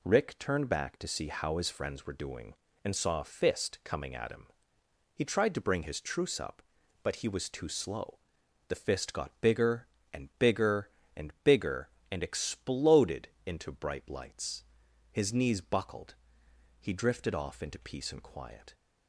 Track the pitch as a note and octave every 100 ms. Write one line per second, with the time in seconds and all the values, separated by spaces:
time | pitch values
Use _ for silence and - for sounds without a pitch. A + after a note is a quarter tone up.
0 | F#2 A#2 - - - C#3+ C3 D#2 C2+ -
1 | - - D2+ - D#2 E2 F2 - C#2 C#2
2 | - C2+ C#2 B1+ G#1 - _ _ G2+ G2
3 | F#2+ E2 D2 - E3 - - - - D#2
4 | C#2 B1 A#1 - - _ _ _ _ _
5 | _ - D3+ - A3 D#3 G2+ F#2 D#2 C#2+
6 | - - F3+ - B1+ - _ _ _ _
7 | G#2+ - A2 F#2+ - - E2 - - G#2
8 | - - _ _ _ _ _ - - G2+
9 | - - C2+ _ A2+ A2+ A#2 A#2 - _
10 | _ - - _ A#2+ A2 A2 G#2 G2+ _
11 | _ - D2+ - - C3+ F2 C2 - _
12 | _ F#2 E2+ - - - - C3 D#3 D#3+
13 | G2 C#2 - _ - E2+ - D2 D2 C#2+
14 | - C#2 A#1+ - - - - - _ _
15 | _ - G2+ A#2+ B2+ G2+ - F#2+ - -
16 | - - _ _ - - - _ - F2+
17 | A#2 A#2+ A2+ E2+ C#2+ - D2+ - - C#2
18 | - A#1 - - B1 A1+ - - _ _